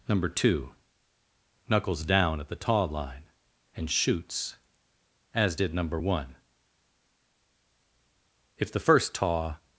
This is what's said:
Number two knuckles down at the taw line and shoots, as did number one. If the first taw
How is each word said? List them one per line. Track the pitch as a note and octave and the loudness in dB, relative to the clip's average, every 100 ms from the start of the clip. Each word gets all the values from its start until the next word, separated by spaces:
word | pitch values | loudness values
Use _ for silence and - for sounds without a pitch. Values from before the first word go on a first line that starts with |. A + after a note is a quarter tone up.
| - | 2
Number | G2+ E2+ | 0 2
two | - B2 D#2+ B1+ - _ _ _ _ _ _ _ _ - | 2 2 2 -4 -16 _ _ _ _ _ _ _ _ 0
knuckles | G#2+ G2+ D#2 | 0 0 -4
down | D#2 F#2+ E2+ D#2 | 2 2 2 -2
at | D2 | -8
the | |
taw | - - A2 | -6 0 0
line | E2+ D2+ C#2 C2+ - _ _ _ _ | 0 -4 -8 -12 -18 _ _ _ _
and | - D#2+ | -8 -4
shoots, | - - F2+ - - - - _ _ _ _ _ _ _ | -2 0 -2 -4 -10 -10 -14 _ _ _ _ _ _ _
as | A#2 G2+ | 0 0
did | D#2+ F#2 | 0 -2
number | F2 E2+ D#2+ | 0 -2 -2
one. | F2+ E2+ C2+ - _ _ _ _ _ _ _ _ _ _ _ _ _ _ _ _ _ _ _ _ _ _ | -2 -2 -4 -16 _ _ _ _ _ _ _ _ _ _ _ _ _ _ _ _ _ _ _ _ _ _
If | - | -4
the | G#2 | 0
first | - D3+ - | 4 4 4
taw | - F2+ E2 D#2+ D#2+ _ | -2 0 0 -2 -8 _